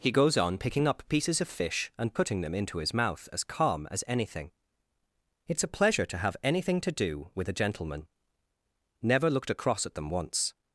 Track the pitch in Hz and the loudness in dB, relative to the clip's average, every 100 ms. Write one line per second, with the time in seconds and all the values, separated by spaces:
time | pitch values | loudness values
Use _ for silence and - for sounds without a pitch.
0 | 131 127 147 139 87 92 127 143 147 - | 4 6 6 6 2 2 -2 2 2 0
1 | - 151 - 165 175 - - - - - | 0 0 2 0 -2 -2 -2 -2 -6 -4
2 | 113 - - 98 78 90 101 85 78 117 | -2 0 0 0 0 -2 -2 -2 -2 0
3 | 117 78 - - - - 156 80 76 - | 0 -2 -8 -8 -8 0 2 2 -4 -6
4 | - 123 107 - 71 _ _ _ _ _ | -2 -2 -2 -6 -10 _ _ _ _ _
5 | _ _ _ _ - 170 180 - 208 208 | _ _ _ _ -4 -2 -2 2 2 4
6 | 87 90 101 - 135 175 180 180 180 160 | -2 0 -2 0 0 0 2 0 0 0
7 | 95 73 71 - 90 90 104 101 80 73 | 0 -2 -6 -4 -4 0 -2 -2 -6 -6
8 | 78 _ _ _ _ _ _ _ _ _ | -10 _ _ _ _ _ _ _ _ _
9 | 113 131 160 135 - 107 131 110 - - | 2 4 4 0 0 0 0 0 -4 -6
10 | 76 87 76 - - _ _ | -4 -2 -2 -4 -4 _ _